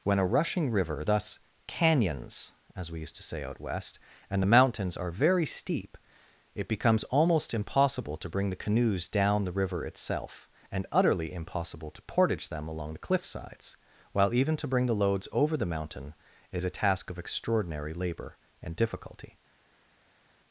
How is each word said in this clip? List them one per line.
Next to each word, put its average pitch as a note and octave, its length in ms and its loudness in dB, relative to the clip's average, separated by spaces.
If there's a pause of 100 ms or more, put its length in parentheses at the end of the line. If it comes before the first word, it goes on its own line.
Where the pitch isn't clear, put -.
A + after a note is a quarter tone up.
When G2 140 4
a G2 80 4
rushing C#3 460 2
river D#2+ 320 0
thus G#2 380 2 (280)
"canyons," F#2 840 0 (200)
as F2 160 -6
we E2 120 -6
used D#2 160 -8
to - 60 -4
say D2+ 200 -2
out C2+ 160 -8
West, D2+ 400 -6 (300)
and G2 120 2
the G2 140 4
mountains A#2 420 4
are F2 140 -4
very D#3 360 0
steep, - 520 -4 (560)
it G#2 140 -4
becomes A2 380 2
almost D#3+ 460 2
impossible A2+ 680 2
to - 120 -6
bring G2 200 0
the - 140 -6
canoes G#2+ 440 2
down G#2 360 4
the F#2 80 0
river F2+ 320 0
itself - 680 -4 (200)
and F#2+ 220 0
utterly G2 420 2
impossible E2 560 -6
to - 140 -16
portage C3+ 460 0
them D#2 180 -6
along D#2 260 -6
the - 140 -12
cliff F#3 180 0
sides, - 540 -6 (340)
while G2+ 220 2
even C#3 240 2
to C#3 100 -4
bring B2+ 200 2
the A#2 80 0
loads G2 360 2
over D3 240 2
the A#2+ 100 -2
mountain D#2 480 -6 (380)
is F#2 140 -2
a - 140 -2
task G2 300 2
of F2+ 100 -6
extraordinary E2 760 -2
labor E2+ 440 -4 (240)
and F2 140 -6
difficulty. - 600 -4 (1120)